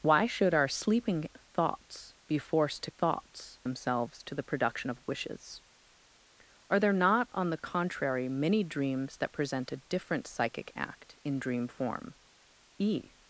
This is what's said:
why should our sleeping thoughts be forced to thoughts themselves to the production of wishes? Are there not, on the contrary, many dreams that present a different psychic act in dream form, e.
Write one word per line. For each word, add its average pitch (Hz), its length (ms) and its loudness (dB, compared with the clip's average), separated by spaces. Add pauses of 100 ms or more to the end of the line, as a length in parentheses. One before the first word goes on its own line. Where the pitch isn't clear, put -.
why 156 240 6
should 196 280 2
our 147 140 6
sleeping 208 580 0 (280)
thoughts - 600 -4 (100)
be 151 140 0
forced 151 440 0
to - 140 -8
thoughts - 640 -2
themselves 123 600 -2
to - 100 -10
the 139 80 -4
production 127 480 0
of - 160 -8
wishes? - 560 -8 (1040)
Are 202 100 4
there 202 140 4
not, 196 400 4
on 180 180 0
the 160 60 0
contrary, 139 720 -2
many 160 340 2
dreams 139 540 -2
that - 160 -4
present 135 400 -4
a 135 40 -6
different - 500 -4
psychic - 480 -4
act - 500 -10
in 139 140 -2
dream 123 280 -2
form, - 480 -6 (640)
e. 202 320 0 (200)